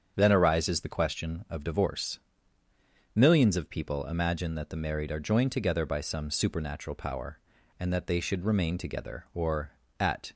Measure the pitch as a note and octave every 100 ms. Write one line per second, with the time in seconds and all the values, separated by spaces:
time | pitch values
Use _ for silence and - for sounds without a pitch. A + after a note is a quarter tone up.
0 | _ - G#2 G2+ E2+ E2 E2 E2+ - -
1 | D#2 - D#2+ E2 - E2 D#2 E2 F2+ C2+
2 | - - _ _ _ _ _ _ _ _
3 | _ G#2+ B2+ E3 A#2 F2 D#2+ F2+ D#2 C#2+
4 | - E2+ E2+ E2 E2+ D#2+ D#2 E2 D#2 D#2
5 | D2+ D#2 D2+ A2 C3 C3 F#2+ E2 D#2 D2
6 | - D#2+ D2+ - G#2+ E2+ D2+ C#2+ - D2+
7 | D2+ C2 C2+ - _ _ _ _ F2+ F2+
8 | - F2 - F#2 G2 G#2 E2 F2+ C#2+ -
9 | A1 A#1+ - E2+ E2 D#2 C#2+ _ _ _
10 | F#2 A#1+ -